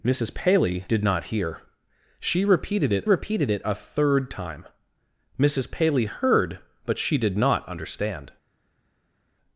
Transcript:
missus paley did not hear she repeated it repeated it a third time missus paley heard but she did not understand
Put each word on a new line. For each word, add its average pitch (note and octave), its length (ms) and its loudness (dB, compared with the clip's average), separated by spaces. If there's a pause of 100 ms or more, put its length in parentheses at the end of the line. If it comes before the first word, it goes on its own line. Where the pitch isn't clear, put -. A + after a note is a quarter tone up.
missus B2 280 2
paley G2+ 560 2
did A2 160 2
not F#2 220 0
hear F2+ 360 -4 (580)
she - 240 -2
repeated F#3+ 480 2
it G2 140 0
repeated F#3+ 460 0
it G#2 140 0
a G#2 120 0
third C#3 540 0
time E2+ 360 -10 (720)
missus C3+ 300 2
paley D3 380 0
heard G#2 540 0 (260)
but A2+ 120 -2
she - 200 -2
did G#2 200 0
not A#2 300 0
understand E2+ 640 -8 (1200)